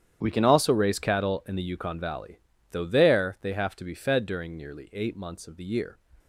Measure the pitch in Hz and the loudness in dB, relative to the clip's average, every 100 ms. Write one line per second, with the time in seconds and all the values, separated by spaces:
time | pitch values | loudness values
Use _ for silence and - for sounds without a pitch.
0 | _ _ 110 113 117 151 - 117 101 98 | _ _ -2 4 6 6 6 4 2 0
1 | - 101 98 95 - 95 90 90 87 85 | 0 0 0 -4 -4 -6 -4 -6 -6 -6
2 | 85 73 52 80 _ _ _ 87 85 123 | -6 -6 -10 -20 _ _ _ -6 0 6
3 | 165 113 92 95 101 98 98 - 90 85 | 6 6 2 -4 -6 -2 -4 -6 -12 -6
4 | - 135 101 92 85 82 73 73 67 101 | 0 0 0 -6 -6 -10 -12 -14 -12 -6
5 | 110 98 87 87 - 82 90 117 - - | -6 -6 -12 -12 -14 -12 -4 -4 -4 -12
6 | _ - | _ -20